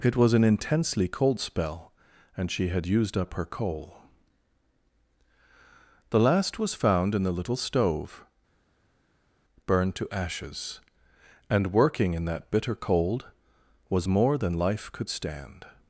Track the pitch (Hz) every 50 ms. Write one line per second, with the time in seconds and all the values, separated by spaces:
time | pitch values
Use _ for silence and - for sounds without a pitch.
0 | - 123 113 123 120 113 117 113 113 110 107 98 - - 151 160 160 - - 107
1 | 92 87 - - 135 135 131 - - - _ 90 82 78 80 82 85 - _ _
2 | _ _ _ _ _ _ _ - 92 87 - - 92 90 87 92 82 87 98 113
3 | 113 98 - 98 90 - - - 85 - - - 117 95 80 78 76 - - -
4 | - - _ _ _ _ _ _ _ _ _ _ _ _ _ _ _ _ _ _
5 | _ _ _ _ _ _ _ _ _ _ _ _ - - - - _ _ _ _
6 | _ _ - 110 113 127 160 196 190 - - - 220 202 - - - 110 95 90
7 | 90 101 104 101 95 92 87 87 87 - 120 127 - - - 131 113 90 78 78
8 | 78 - - - - _ _ _ _ _ _ _ _ _ _ _ _ _ _ _
9 | _ _ _ _ _ _ _ _ _ _ _ - _ - 95 92 90 92 90 -
10 | 113 - - 98 90 82 - - - 73 67 - - - - - _ _ _ _
11 | _ _ _ _ _ - - _ _ _ 110 101 98 92 92 110 131 156 - -
12 | 110 90 85 82 82 82 82 - - _ - 107 - - 110 - - - 95 85
13 | 85 90 110 131 - - _ _ _ _ _ _ _ _ _ _ _ _ 95 92
14 | 85 95 95 98 113 135 147 131 113 87 85 82 87 92 107 104 - - - -
15 | 113 - - - - 85 76 71 67 58 - 85 - - - - _